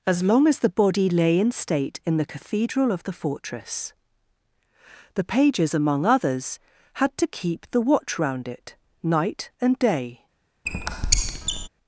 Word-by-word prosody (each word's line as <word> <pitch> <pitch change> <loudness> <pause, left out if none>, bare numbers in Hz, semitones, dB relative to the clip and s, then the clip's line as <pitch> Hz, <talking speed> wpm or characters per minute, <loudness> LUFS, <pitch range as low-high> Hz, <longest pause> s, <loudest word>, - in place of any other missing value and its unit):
As 180 -1 +2
long 240 +10 +6
as 300 - +4
the 230 - +2
body 195 -1 +2
lay 170 0 +4
in 225 +5 +3
state 150 - -3
in 165 -2 +1
the 155 - 0
cathedral 230 - -1
of 180 -4 -4
the 195 - -6
fortress, 150 -4 -6 1.2
the 190 - -1
pages, 195 - +2
among 150 +2 +1
others, 145 - +2 0.4
had 275 0 0
to 340 - +2
keep 175 - -6
the 245 - +2
watch 275 - +1
round 135 -6 -2
it, 125 - -12 0.3
night 165 +4 -1
and 255 +1 +2
day. 130 - 0
180 Hz, 140 wpm, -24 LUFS, 155-240 Hz, 1.2 s, long